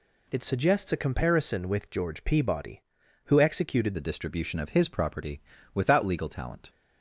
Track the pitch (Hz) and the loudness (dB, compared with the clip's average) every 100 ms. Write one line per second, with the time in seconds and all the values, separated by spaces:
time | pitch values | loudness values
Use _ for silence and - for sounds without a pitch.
0 | _ _ _ 127 - 123 156 202 - 156 | _ _ _ -4 -2 0 2 2 0 -2
1 | 135 127 165 170 - 101 92 101 - 98 | 0 2 2 2 2 -4 -2 -2 -2 -6
2 | 87 78 - 151 113 78 - - _ _ | -6 -4 0 2 2 -2 -6 -16 _ _
3 | _ _ - 143 156 - 165 123 107 92 | _ _ 2 4 6 2 0 0 0 -2
4 | 73 - 80 82 80 80 76 170 170 - | -6 -6 -4 -4 -4 -4 0 0 0 0
5 | 78 - 73 71 _ - - 98 92 143 | -2 -2 -8 -10 _ -20 -8 -2 4 4
6 | 98 87 78 - 60 - - _ _ _ | 2 -2 -4 -8 -10 -12 -20 _ _ _